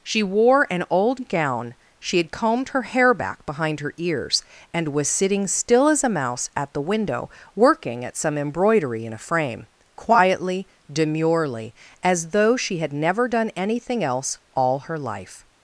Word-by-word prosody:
She 220 -1 +1
wore 235 +8 +5
an 180 0 -2
old 245 +9 +1
gown, 125 - -2 0.2
she 185 - -1
had 170 -3 0
combed 235 +3 -1
her 270 - -1
hair 250 0 +4
back - - -7
behind 155 -1 -4
her 145 - -6
ears, 170 -1 0 0.3
and 170 -1 -2
was 145 0 -1
sitting 200 +4 +2
still 240 - +4
as 305 -2 +4
a 265 - +3
mouse 130 - -2
at 140 0 -5
the 145 - -4
window, 210 +7 -3 0.2
working 215 - +3
at - - -11
some 155 -2 -1
embroidery 145 - +1
in 115 - -10
a 110 - -11
frame, 145 -7 -3 0.3
quietly, 185 -3 +3 0.2
demurely, 155 -6 -1 0.3
as 180 -2 +1
though 215 +5 +4
she 195 -7 -2
had 155 -3 -4
never 175 - +1
done 225 -3 -1
anything 230 +5 -3
else 130 +2 -2 0.2
all 130 +1 +1
her 160 +4 -8
life. 105 -10 -10
170 Hz, 170 wpm, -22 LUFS, 145-220 Hz, 0.3 s, wore